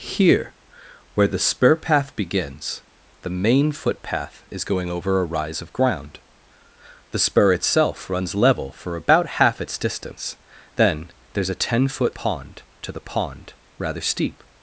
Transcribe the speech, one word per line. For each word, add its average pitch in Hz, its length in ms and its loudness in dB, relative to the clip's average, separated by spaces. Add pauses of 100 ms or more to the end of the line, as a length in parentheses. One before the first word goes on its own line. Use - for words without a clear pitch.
"Here, - 540 2 (580)
where 104 140 4
the - 100 -2
spur - 380 4
path 151 400 0
begins, 85 680 -6 (400)
the - 80 -6
main 117 420 2
footpath - 800 -6
is 95 140 -8
going 92 260 -2
over 90 300 0
a 90 60 2
rise 78 360 -4
of - 120 -14
ground. 82 480 -2 (920)
The 107 80 -4
spur 101 340 4
itself - 560 0
runs 92 240 -4
level 101 380 2
for - 240 -8
about 156 420 2
half 123 240 2
its - 160 -6
distance, - 600 -6 (380)
then 82 360 2 (220)
there's 95 180 0
a 92 40 0
ten 123 320 0
foot - 300 -2
pond 71 500 -4 (180)
to - 140 -10
the - 80 -8
pond, 73 500 -6 (260)
rather 80 220 -4
steep." - 440 -4 (180)